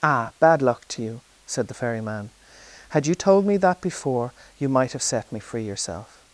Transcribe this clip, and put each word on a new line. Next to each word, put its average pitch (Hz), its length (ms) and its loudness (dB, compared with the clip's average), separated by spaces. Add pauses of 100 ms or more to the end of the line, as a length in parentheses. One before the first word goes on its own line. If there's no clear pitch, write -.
"Ah, 127 360 0
bad 160 240 6
luck 120 240 0
to - 160 -8
you", 113 180 -10 (240)
said 117 220 -4
the 110 80 -14
ferryman; 110 580 -6 (580)
"had 147 160 0
you 165 80 2
told 196 320 4
me 202 120 2
that 185 240 2
before, 127 520 -4 (220)
you 139 140 -2
might 131 240 2
have 131 80 -8
set - 280 -4
me 117 100 -8
free 113 260 -8
yourself." 98 580 -10 (100)